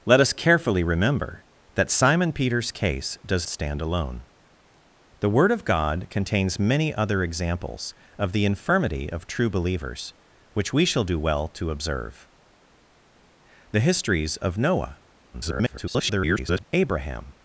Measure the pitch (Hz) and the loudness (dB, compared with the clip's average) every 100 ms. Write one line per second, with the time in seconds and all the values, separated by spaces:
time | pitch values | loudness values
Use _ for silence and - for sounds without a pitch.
0 | - 127 135 - 165 170 127 92 85 85 | 6 6 6 2 4 4 4 2 2 4
1 | 107 127 - 92 - _ _ - 98 - | 2 2 -4 -10 -20 _ _ -2 0 4
2 | 131 165 175 151 127 120 117 - 95 67 | 4 4 0 0 0 0 -4 -2 -2 -2
3 | - - - 92 - - 76 73 80 87 | -6 -10 -2 -2 -2 -6 -4 -4 -2 -2
4 | 71 60 - _ _ _ _ _ _ _ | -4 -8 -14 _ _ _ _ _ _ _
5 | _ - 104 110 190 233 - 85 76 82 | _ -2 2 4 4 2 0 0 2 -2
6 | 85 - 98 104 95 - 101 143 156 - | -4 -4 0 0 0 0 0 2 0 -2
7 | 107 98 87 82 85 87 - 55 - - | -2 0 -2 -2 -4 -4 -6 -10 -12 -14
8 | - - 101 104 101 98 - 185 131 73 | -20 -4 -2 2 0 0 0 0 2 -4
9 | 76 85 - - 117 95 87 90 67 - | -6 -8 -8 -2 0 2 0 -2 -6 -10
10 | - - _ _ _ - 101 135 175 135 | -14 -16 _ _ _ -4 0 2 2 0
11 | 92 85 78 73 80 - 82 73 78 67 | 0 0 0 0 -2 -4 -6 -4 -4 -4
12 | 57 - - _ _ _ _ _ _ _ | -6 -14 -20 _ _ _ _ _ _ _
13 | _ _ _ _ _ - - 104 139 185 | _ _ _ _ _ -20 -2 2 2 2
14 | - 87 78 - 95 92 131 160 58 - | 0 0 0 -2 -2 0 0 0 -4 -10
15 | _ _ _ 62 - - 110 - - - | _ _ _ -10 -6 -2 -2 -2 -4 -2
16 | - 101 85 98 95 90 - 180 180 82 | 0 0 0 0 0 -2 0 -2 0 -2
17 | 73 60 64 - | -4 -10 -12 -18